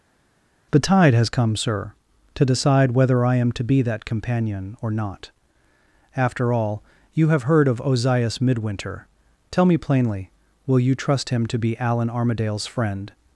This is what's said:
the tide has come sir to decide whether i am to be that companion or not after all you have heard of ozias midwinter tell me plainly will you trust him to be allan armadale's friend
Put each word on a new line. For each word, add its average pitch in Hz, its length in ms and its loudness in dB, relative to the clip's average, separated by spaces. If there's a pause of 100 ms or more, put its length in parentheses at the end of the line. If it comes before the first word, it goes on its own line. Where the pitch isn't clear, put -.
(720)
the 147 80 6
tide 175 360 4
has 117 140 2
come 113 260 0
sir 101 380 -6 (420)
to 147 100 2
decide 135 460 2
whether 127 340 2
i 127 120 2
am 120 160 2
to - 100 -6
be 135 200 2
that 113 220 -6
companion 110 760 -4
or 113 100 -4
not 107 400 -6 (840)
after 123 360 0
all 107 320 -2 (300)
you 156 160 2
have 151 140 0
heard 147 240 4
of 120 140 0
ozias 123 600 0
midwinter 107 680 -4 (420)
tell 180 160 2
me 175 120 4
plainly 120 520 -2 (360)
will 131 140 2
you 127 140 2
trust 135 360 -2
him 117 180 0
to 123 100 -4
be 113 220 -2
allan 117 300 -2
armadale's 113 580 -2
friend 101 460 -6 (220)